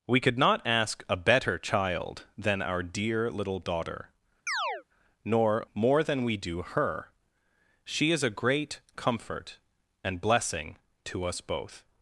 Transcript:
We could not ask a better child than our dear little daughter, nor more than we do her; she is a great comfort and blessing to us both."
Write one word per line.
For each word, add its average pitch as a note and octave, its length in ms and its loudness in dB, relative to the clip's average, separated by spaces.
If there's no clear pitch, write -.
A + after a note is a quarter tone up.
We B2+ 120 6
could B2 180 4
not F3 280 4
ask A#2 420 0
a G#2 80 2
better F#2+ 420 4
child - 680 -2
than G2+ 240 0
our F2+ 200 -2
dear A2 480 -2
little F#2+ 300 -4
daughter, E2+ 500 -4
nor A2 500 2
more C3 300 4
than C#3 220 -2
we A2+ 120 0
do F2+ 240 -6
her; F#2+ 480 -2
she - 280 0
is D3+ 120 2
a B2+ 60 2
great C3+ 520 0
comfort - 600 -2
and F#2 160 -2
blessing G#2 560 0
to F2+ 200 -4
us F2 160 -4
both." - 440 -6